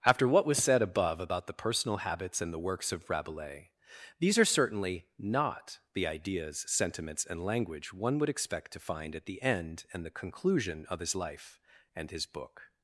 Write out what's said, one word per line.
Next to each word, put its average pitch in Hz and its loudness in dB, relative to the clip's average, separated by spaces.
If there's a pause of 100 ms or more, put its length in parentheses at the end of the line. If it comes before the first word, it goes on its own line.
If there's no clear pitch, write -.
After 127 8
what 165 8
was 147 4
said 127 6
above 90 2
about 90 -2
the - -10
personal 113 0
habits 92 -4
and 85 -4
the 82 -6
works 90 -2
of 87 -6
Rabelais, 76 -6 (480)
these 202 4
are 226 8
certainly 101 2 (100)
not 117 -2 (140)
the 90 0
ideas, 80 -4
sentiments, 80 -2
and 85 -4
language 95 -2
one 117 0
would 147 2
expect - -4
to - -12
find 78 -6
at 80 -10
the 95 -8
end 85 0
and 87 -6
the 80 -8
conclusion 95 -2
of 85 -6
his 85 -4
life 82 -8 (340)
and 80 -8
his 85 -6
book. - -12 (140)